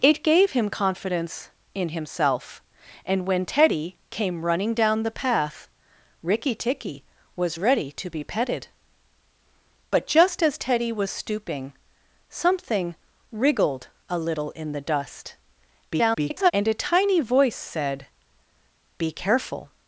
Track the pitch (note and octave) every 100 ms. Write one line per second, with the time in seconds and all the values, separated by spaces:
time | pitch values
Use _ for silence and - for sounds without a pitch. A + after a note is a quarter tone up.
0 | C#4 D4+ D#4 E4 G4 B3+ G#3 - G3 F3+
1 | F#3+ F3 E3 - - _ _ G3+ E3+ D#3+
2 | D#3 - D3 B2+ - - _ _ - -
3 | - F#3+ F3+ F#3 F#3 - D#4 D#3+ E3 _
4 | _ - G3 F3 E3 E3+ G#3 A#3 A3 A3
5 | A3 - C4+ G3+ D3+ - - _ _ _
6 | _ _ D#3+ A3+ C#4 A3+ A#3 C#4+ F#3+ C#3+
7 | _ _ _ - F3 E3 G3+ C4 C#3+ -
8 | F#3 D#3 C#3+ G#3 B3 D3+ - _ _ _
9 | _ _ _ _ _ _ _ _ _ -
10 | - D#4 F#4 - D#4 - - A#3+ A#3 G#3+
11 | G3 - - G#3+ F#3+ C#3+ C3+ _ _ _
12 | _ _ _ - F4 F#4 - G#3 F3 E3+
13 | _ _ _ G#3+ C4+ A3+ E3 C3 - _
14 | _ F3 D#3+ D3+ D3 - D#3 D3 C#3 D3
15 | C#3 - - - _ _ _ _ _ D#3
16 | A3+ A3+ D3 - F#4 G3+ G#3 A3 - F4
17 | G4+ F4+ A3 B3+ C4+ - - D#3+ C#3+ C#3
18 | C#3 _ _ _ _ _ _ _ _ _
19 | E3 - F#3+ B3 - D3 C#3+ _